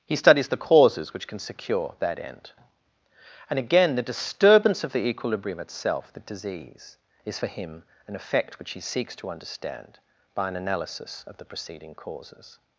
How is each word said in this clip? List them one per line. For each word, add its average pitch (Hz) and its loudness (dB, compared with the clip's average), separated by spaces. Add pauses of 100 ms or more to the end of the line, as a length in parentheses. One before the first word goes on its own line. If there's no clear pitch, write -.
He 160 -2
studies 143 8
the 127 -2
causes 131 6
which - -10
can 107 -12
secure - -6
that 85 -2
end. - -14 (1000)
And 139 0
again 160 4
the 123 0
disturbance 202 4
of 147 -8
the 110 0
equilibrium 107 -4
itself, - -4
the - -14
disease, 95 -12 (280)
is 107 -8
for 107 -4
him 82 -10 (240)
an 101 -10
effect - -4
which - -14
he 92 -12
seeks - -8
to - -10
understand - -12 (340)
by 95 -2
an 92 -6
analysis 92 -6
of - -18
the - -18
preceding 80 -14
causes. - -16 (180)